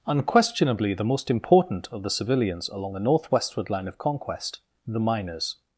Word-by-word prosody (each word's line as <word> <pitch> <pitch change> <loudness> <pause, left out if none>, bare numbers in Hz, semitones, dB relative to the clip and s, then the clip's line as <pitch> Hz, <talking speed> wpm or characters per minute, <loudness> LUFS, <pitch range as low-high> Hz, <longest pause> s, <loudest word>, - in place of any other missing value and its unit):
Unquestionably 145 - +3
the 105 - -4
most 135 +5 -1
important 130 - +4
of 110 -4 -9
the 100 - -5
civilians 100 -9 0
along 95 -1 -8
the 95 - -7
northwestward 135 0 +1
line 95 -2 -3
of 95 -1 -11
conquest 145 +4 -5 0.3
the 115 0 -4
miners. 105 -7 -2
115 Hz, 155 wpm, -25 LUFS, 95-135 Hz, 0.3 s, important